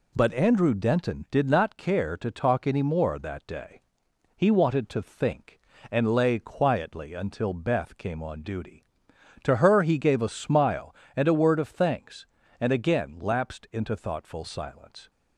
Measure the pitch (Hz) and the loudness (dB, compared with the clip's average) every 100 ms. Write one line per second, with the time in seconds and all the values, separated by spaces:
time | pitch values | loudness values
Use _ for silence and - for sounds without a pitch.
0 | _ - 117 120 202 233 170 104 110 170 | _ 0 0 2 2 4 2 2 0 0
1 | 117 73 - 135 139 151 220 - - 190 | -2 -8 -2 -2 2 2 0 -4 -2 -2
2 | 80 87 117 - 131 127 139 139 143 170 | -2 -4 -8 -2 0 0 0 0 0 0
3 | 123 73 76 69 - 73 - - _ _ | 0 -2 -8 -12 -10 -12 -12 -20 _ _
4 | _ _ _ _ 190 208 143 135 113 117 | _ _ _ _ 2 4 2 0 -4 -8
5 | - _ 123 - - _ _ _ - 113 | -8 _ -4 -4 -18 _ _ _ -4 0
6 | 113 120 123 117 - - 143 113 78 85 | 2 2 2 0 -6 0 0 0 -4 -10
7 | 76 87 98 - 107 90 85 117 80 - | -10 -8 -8 -4 -4 -4 -2 -4 -4 -10
8 | 95 80 80 78 80 95 85 - _ _ | -10 -8 -10 -10 -8 -8 -10 -18 _ _
9 | _ _ - - - 120 175 208 160 156 | _ _ -20 -6 0 4 6 6 2 2
10 | 156 135 110 - - 151 135 76 - - | 2 2 0 -6 2 2 2 -2 -10 -20
11 | - - 143 156 160 160 147 - 180 127 | -10 -2 2 4 4 2 -2 -2 -2 -2
12 | - - - _ _ _ 120 131 160 160 | -10 -20 -20 _ _ _ 0 0 2 0
13 | 73 80 101 120 131 - - 113 110 104 | -2 -6 -2 -2 -2 -10 -10 -6 -4 -4
14 | - 80 _ 80 80 - 73 - - - | -4 -6 _ -12 -10 -10 -10 -12 -20 -20
15 | - _ _ | -20 _ _